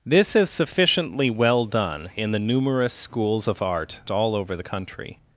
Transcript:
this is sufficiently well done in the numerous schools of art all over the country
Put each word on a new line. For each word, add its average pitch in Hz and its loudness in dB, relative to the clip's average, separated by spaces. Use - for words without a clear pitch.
this 180 4
is - 6
sufficiently 147 0
well 117 2
done 90 -2
in 107 -2
the 107 0
numerous 127 0
schools 110 -2
of 104 -2
art 87 -4
all 107 0
over 95 -4
the 87 -10
country - -10